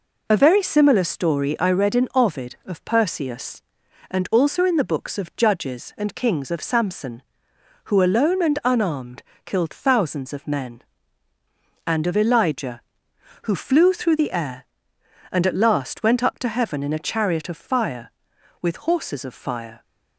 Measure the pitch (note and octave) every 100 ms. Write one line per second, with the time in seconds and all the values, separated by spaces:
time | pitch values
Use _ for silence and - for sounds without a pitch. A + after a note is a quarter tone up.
0 | _ _ _ G#3 D4 G4+ - D4+ D4 A3
1 | F3 - E3+ C#3+ C#3 - F#3 F#3 G3+ A#3+
2 | C4 C4 A3+ C#3 B2 - - E3+ - A3+
3 | G#3 - C3 A#2+ - - _ _ _ _
4 | - F#3+ F#3 A3+ C#4+ - F#4 E4 F3+ D#3
5 | - - D3+ - A3+ F#3+ C3+ B2 - -
6 | G#3 - B3 D#3 C3+ E3+ - A#3 G#3 -
7 | C3 A#2+ _ _ _ _ _ _ - G3+
8 | F3+ G#3+ D4+ F#4 E4 D4 B3 B3 F#3+ C#3+
9 | B2 B2 _ _ - F#3+ E3 - C4+ B3+
10 | E3 D3 C3 C#3 - C#3+ B2+ A#2+ _ _
11 | _ _ _ _ _ _ _ _ - D#3+
12 | D#3+ F#3 A3 A#3+ F3+ C#3+ C3 A#2+ _ _
13 | _ _ _ - - G3 - C4+ F#4 F4+
14 | E4 D#4+ D4+ F3+ C#3+ B2+ _ _ _ _
15 | _ _ - F3+ F3+ F#3 A3+ E3 - -
16 | A3 A#3+ A#3+ _ A#3+ A3 A#3 C#3 C#3+ D#3
17 | - A3 G#3 E3 - E3 _ B3+ F#3+ B2
18 | A#2 _ _ _ _ _ E3+ - - F4
19 | - C3+ C3 - - A#2+ A2+ A#2 _ _
20 | _